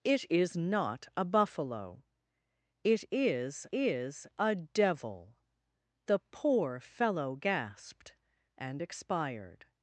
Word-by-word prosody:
"It 270 Hz, -1 st, +3 dB
is 175 Hz, +1 st, +3 dB
not 185 Hz, +4 st, -1 dB
a 190 Hz, -, +1 dB
buffalo, 145 Hz, -, 0 dB, 0.8 s
it 220 Hz, 0 st, +4 dB
is 140 Hz, -, 0 dB
is 140 Hz, -, -1 dB
a 215 Hz, +1 st, +3 dB
devil," 140 Hz, -, 0 dB, 0.7 s
the 200 Hz, -1 st, +4 dB
poor 235 Hz, -, +2 dB
fellow 150 Hz, -, -1 dB
gasped, 130 Hz, -, -3 dB, 0.4 s
and 130 Hz, +4 st, -6 dB
expired. 155 Hz, -, -5 dB
170 Hz, 100 wpm, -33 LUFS, 125-205 Hz, 0.8 s, it